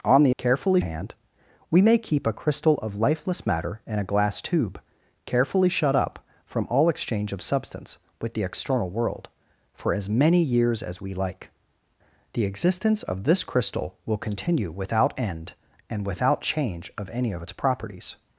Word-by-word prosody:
On 135 +3 +7
the 130 -3 +5
carefully 160 +10 +3
hand, 80 - -4 0.6
we 175 +4 +7
may 225 +2 +7
keep 150 - -2
a 115 - +3
crystal 150 +4 +2
of 110 -2 -6
lifeless 155 - 0
matter 90 +6 -2
in 105 -2 -3
a 100 - -1
glass 105 +1 +1
tube 145 - -1 0.5
carefully 135 +10 +3
shut 145 -6 +2
up - - 0 0.2
from - - -3
all 145 +7 +4
exchange 105 -10 -2
of 95 - -5
substance - - -2 0.2
with 115 0 -5
the 110 - -1
external 105 +2 -1
world 115 +5 -3 0.4
for - - -2
as 100 -1 -2
many 155 +11 +5
years 120 -5 +2
as 90 +1 -7
we 95 0 -7
like. 95 -1 -5 0.8
The 115 - 0
existence 180 - +2
of 95 +2 -5
this 170 +4 +4
crystal 125 -2 -1
will 110 -1 0
continue 105 - -2
without 110 - 0
end 85 -9 -4 0.4
and 105 -3 -4
without 90 -3 +1
change 110 - -2
of 100 -2 -7
any 120 -2 -2
of 85 -1 -7
its 85 +2 -9
properties. 115 -8 -3
115 Hz, 170 wpm, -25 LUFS, 100-150 Hz, 0.8 s, On